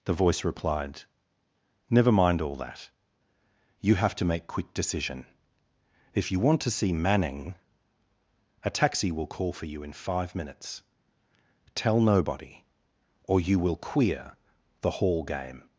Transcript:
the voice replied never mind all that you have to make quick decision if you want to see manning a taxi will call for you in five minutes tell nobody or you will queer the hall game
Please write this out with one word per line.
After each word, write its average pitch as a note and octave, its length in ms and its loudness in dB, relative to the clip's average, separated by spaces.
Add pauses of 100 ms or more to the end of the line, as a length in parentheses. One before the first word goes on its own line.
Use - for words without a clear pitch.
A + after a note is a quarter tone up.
the F#2+ 80 0
voice F2 300 2
replied D2+ 600 -4 (840)
never A#2+ 220 6
mind F2+ 300 4
all D2 140 -4
that B1+ 340 -12 (880)
you G2+ 160 4
have G2 200 0
to - 100 -2
make E2+ 220 0
quick - 260 -6
decision D2 520 -6 (880)
if G2 180 -2
you F#2 80 0
want D3+ 220 4
to B2 80 -2
see G2+ 220 -2
manning D#2+ 640 0 (1080)
a G3+ 60 -2
taxi B2 420 0
will D#2 160 -4
call F2+ 240 -4
for - 140 -10
you D2 180 -10
in D2 100 -12
five F2+ 420 -4
minutes - 460 -10 (920)
tell A2+ 260 2
nobody F#2+ 640 2 (600)
or F#2+ 160 2
you F2+ 200 2
will E2+ 160 0
queer F#2 600 -2 (460)
the F#2 100 0
hall E2+ 320 0
game C2+ 400 -8 (140)